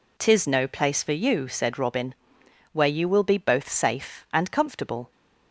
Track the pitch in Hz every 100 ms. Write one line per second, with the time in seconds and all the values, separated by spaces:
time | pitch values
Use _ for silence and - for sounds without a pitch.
0 | _ _ - 220 147 135 131 - 143 143
1 | - 151 247 196 131 - 120 120 127 127
2 | 127 - _ _ _ _ _ 156 147 147
3 | 175 202 196 196 - 127 - - 117 123
4 | - - _ 160 170 - 302 - - 117
5 | 123 _ _ _ _